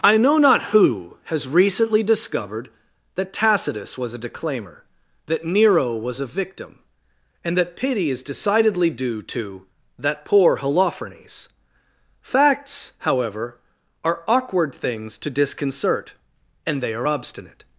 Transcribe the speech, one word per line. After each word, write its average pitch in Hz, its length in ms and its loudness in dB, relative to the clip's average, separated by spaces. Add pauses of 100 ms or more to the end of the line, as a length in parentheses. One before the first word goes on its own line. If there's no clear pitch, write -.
I 208 140 4
know 277 220 4
not 277 320 4
who 120 540 4
has 147 220 -4
recently 202 540 2
discovered 123 680 -2 (460)
that 185 160 -6
Tacitus 156 680 -2
was 120 160 -6
a - 20 -10
declaimer, 113 680 -8 (440)
that 160 180 -4
Nero 170 500 2
was 117 240 -4
a 139 60 -2
victim, 120 540 -8 (640)
and 175 120 -2
that 175 200 0
pity 226 340 0
is 131 140 -2
decidedly 202 680 2
due 120 320 -4
to 101 460 -8 (320)
"that 147 260 -4
poor 175 320 4
Holofernes." 139 920 -4 (760)
Facts, - 760 0
however, 120 600 -2 (440)
are 170 240 -2
awkward 196 460 0
things 110 460 -6
to 151 100 -4
disconcert, 139 840 -2 (500)
and 147 160 -4
they 113 140 -4
are 123 120 -4
obstinate. - 600 -6 (120)